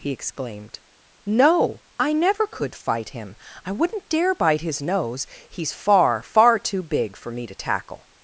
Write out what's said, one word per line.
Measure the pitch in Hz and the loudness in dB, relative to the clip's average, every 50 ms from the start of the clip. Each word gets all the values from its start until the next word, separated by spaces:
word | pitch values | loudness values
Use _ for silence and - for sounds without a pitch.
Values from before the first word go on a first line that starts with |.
he | - 143 | -4 -6
exclaimed. | 135 - - - _ - 131 120 107 104 104 107 - - _ _ _ _ _ _ _ _ _ | -6 -6 -8 -12 _ -8 -10 -8 -10 -12 -14 -16 -18 -20 _ _ _ _ _ _ _ _ _
"No! | 202 214 233 262 311 349 349 175 - 110 104 _ _ _ - | 0 4 4 6 6 6 4 2 0 -2 -10 _ _ _ -4
I | 254 294 311 | -2 0 0
never | 311 330 370 403 - 427 | 2 2 0 2 0 -2
could | - - - 143 131 - | -4 -2 -6 -6 -6 -6
fight | - - - 113 117 110 - | -6 -2 -2 -2 -2 -2 -8
him. | - 120 107 98 98 - - - - - _ | -10 -10 -10 -12 -14 -18 -20 -20 -20 -12 _
I | 185 | -8
wouldn't | 202 214 320 349 - 403 _ _ | -2 -2 -2 -2 -2 -8 _ _
dare | 320 311 349 370 359 | -2 0 0 0 0
bite | - 185 160 156 151 | 2 2 2 2 2
his | 156 165 143 - | -2 -6 -6 -4
nose. | 139 160 190 190 135 117 123 131 - - - - - | -2 -2 0 0 0 -2 -4 -8 -10 -12 -14 -20 -20
He's | _ - - 160 - | _ -10 -8 -8 -8
far, | - - - 208 202 190 156 127 117 110 | -8 -4 2 4 6 6 6 4 2 0
far | - - - 220 226 240 233 196 | -4 2 4 6 6 6 4 2
too | - - - 190 | -2 -4 -4 -4
big | 175 151 156 131 117 101 98 | -4 -2 -2 -2 -2 -2 -6
for | - - 120 | -12 -12 -10
me | 117 120 120 | -8 -8 -8
to | - - | -10 -12
tackle." | - - - 107 92 - - - - - _ _ _ | -10 -4 -4 -4 -4 -4 -10 -16 -16 -16 _ _ _